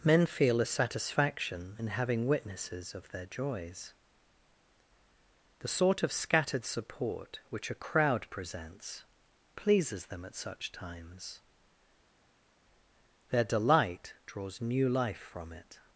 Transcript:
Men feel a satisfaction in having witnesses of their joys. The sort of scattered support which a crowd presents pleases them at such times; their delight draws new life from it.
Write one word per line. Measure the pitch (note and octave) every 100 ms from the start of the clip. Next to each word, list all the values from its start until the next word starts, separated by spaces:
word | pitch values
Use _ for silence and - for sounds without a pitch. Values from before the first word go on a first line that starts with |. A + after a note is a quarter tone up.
Men | D#3 E3
feel | E3+ - C3 A#2
a |
satisfaction | A2+ - B2 A#2 - - D3 - - F2 F2+ G#2
in | A2+
having | A2 B2 A#2 A#2+
witnesses | D3 G#2 F#2+ - F2+ F2
of | F#2 -
their | F#2+ F2+
joys. | - C#3 A2 E2+ F#2 - _ _ _ _ _ _ _ _ _ _ _ _ _ _ _ _ _
The | -
sort | - F#3 F#3+
of | D3+
scattered | - - D#3+ D3 C3
support | - - - - A#2+ F2 E2+ - _
which | A2 -
a | -
crowd | - D#3+ D3+ A#2 -
presents | - F2+ F2 E2 F#2 - - - _ _ _ _ -
pleases | G#3 G#3 D3+ F#2+ -
them | F2
at | F#2+ -
such | - F#2 -
times; | - F2+ E2+ E2 F#2 - - _ _ _ _ _ _ _ _ _ _ _ _ _ _ _ _ _ _ _
their | A#2+
delight | A2 A2 A2+ D#3+ G2+ F2+ - - -
draws | G#2 G2 -
new | A#2 B2+ C3
life | B2+ A#2+ -
from | - F2 E2
it. | E2 - - _